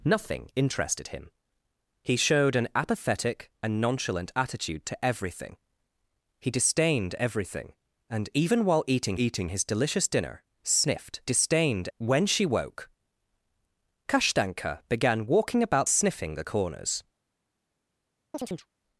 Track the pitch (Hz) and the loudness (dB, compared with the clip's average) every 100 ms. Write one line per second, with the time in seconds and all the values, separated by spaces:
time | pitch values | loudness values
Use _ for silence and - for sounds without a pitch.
0 | 143 208 - 67 58 - 135 - 76 - | 2 2 0 -8 -4 0 0 0 -2 -4
1 | - 67 69 _ _ _ _ _ _ _ | -6 -12 -12 _ _ _ _ _ _ _
2 | - 123 - 151 143 123 117 - 156 226 | 0 2 4 4 4 2 0 -2 -2 -2
3 | - 104 117 - - _ 110 107 117 131 | 0 0 -2 -4 -14 _ -2 0 0 0
4 | - 90 90 - 127 - - 78 - - | -2 -4 -2 -4 -4 -4 -6 -6 -8 -4
5 | 127 117 92 - - - _ _ _ _ | -2 -2 -6 -6 -14 -16 _ _ _ _
6 | _ _ _ _ 127 123 - - 160 139 | _ _ _ _ -4 0 2 2 2 2
7 | 92 - 120 107 92 78 - _ _ _ | -2 -2 -2 -2 -4 -8 -12 _ _ _
8 | _ 110 104 143 170 233 196 156 143 131 | _ -6 -2 0 2 2 4 2 2 0
9 | - 95 120 - 87 98 - 107 147 196 | 0 0 0 0 -4 -4 -2 0 0 0
10 | - 127 71 - _ _ - - 185 - | 0 0 -2 -10 _ _ -2 2 2 0
11 | - - - 123 - 160 160 101 87 _ | -6 -12 -2 0 2 2 2 0 -4 _
12 | 117 135 202 - 185 104 69 - - _ | 2 2 4 2 2 2 -2 -12 -18 _
13 | _ _ _ _ _ _ _ _ _ _ | _ _ _ _ _ _ _ _ _ _
14 | - 277 - - 98 87 82 73 _ 117 | 0 2 2 0 -2 -4 -6 -6 _ 2
15 | 127 110 110 185 214 240 226 139 - - | 2 2 2 2 2 0 2 2 2 2
16 | 202 - 80 76 80 107 90 50 - - | 0 -2 -6 -6 -2 0 -2 -4 -6 -6
17 | - _ _ _ _ _ _ _ _ _ | -10 _ _ _ _ _ _ _ _ _
18 | _ _ _ 302 247 170 - _ _ | _ _ _ -8 -6 -8 -10 _ _